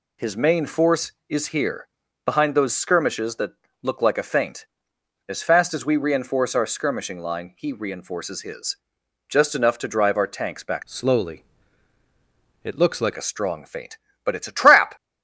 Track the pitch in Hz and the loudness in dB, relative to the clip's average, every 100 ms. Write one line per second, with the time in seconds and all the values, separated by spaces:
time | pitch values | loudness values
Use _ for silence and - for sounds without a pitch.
0 | _ _ 117 101 147 170 143 - 165 165 | _ _ -6 0 2 2 -2 2 2 2
1 | - _ _ 151 147 156 107 - - _ | -2 _ _ -4 -2 -2 -2 -4 -16 _
2 | _ _ - 151 151 147 135 - - 175 | _ _ -2 2 2 2 0 -2 2 2
3 | 143 - 113 - 104 _ _ _ - 123 | 2 -2 -4 -4 -6 _ _ _ -6 2
4 | 113 104 - 147 98 - - _ _ _ | 2 2 -2 -2 -2 -10 -20 _ _ _
5 | _ _ - 95 - 170 170 151 135 151 | _ _ -10 -8 4 4 4 -4 0 0
6 | 143 139 123 131 123 127 110 - - 117 | 2 -2 0 -2 0 0 -2 -2 -4 -4
7 | - 87 85 85 90 _ 151 113 104 92 | -6 -8 -6 -6 -8 _ -8 -6 -8 -8
8 | - 87 82 92 98 78 - - _ _ | -8 -8 -8 -10 -10 -10 -10 -10 _ _
9 | _ _ _ 139 151 139 117 - 120 110 | _ _ _ 4 4 2 0 0 -4 2
10 | 101 101 98 - 107 82 - 80 - - | 2 2 -2 -4 -8 -8 -8 -8 -8 -4
11 | 131 123 85 78 _ _ _ _ _ _ | 2 2 0 -10 _ _ _ _ _ _
12 | _ _ _ _ _ _ - - 170 - | _ _ _ _ _ _ -12 0 0 0
13 | 110 78 - - 98 80 71 80 60 - | -4 -4 -10 -4 -4 -4 -10 -14 -14 -20
14 | _ _ - 92 - - 285 247 90 - | _ _ -6 -6 -8 4 8 8 4 -8
15 | _ _ | _ _